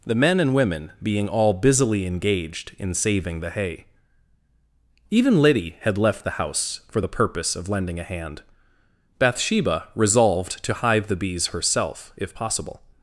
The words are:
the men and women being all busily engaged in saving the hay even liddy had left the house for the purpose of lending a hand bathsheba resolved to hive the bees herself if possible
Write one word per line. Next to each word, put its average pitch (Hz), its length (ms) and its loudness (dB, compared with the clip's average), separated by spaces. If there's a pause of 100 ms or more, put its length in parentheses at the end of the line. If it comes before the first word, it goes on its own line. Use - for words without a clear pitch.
the 117 120 -2
men 165 240 4
and 135 160 2
women 85 360 0 (100)
being 104 280 -2
all 107 240 2
busily 110 540 2
engaged 90 720 -2
in 92 160 -4
saving 90 460 -2
the 85 100 -8
hay 92 340 -6 (1300)
even 233 280 4
liddy 120 400 4
had 101 160 0
left 104 280 2
the - 100 -4
house - 560 -6
for 110 120 -2
the 87 80 -2
purpose - 480 -2
of 90 140 -10
lending 90 300 -4
a 85 40 -8
hand 82 400 -10 (760)
bathsheba 123 760 0
resolved 104 720 2
to 120 80 -2
hive 107 340 0
the 101 80 -2
bees 90 320 -4
herself - 720 -4
if - 180 -8
possible - 520 -8 (180)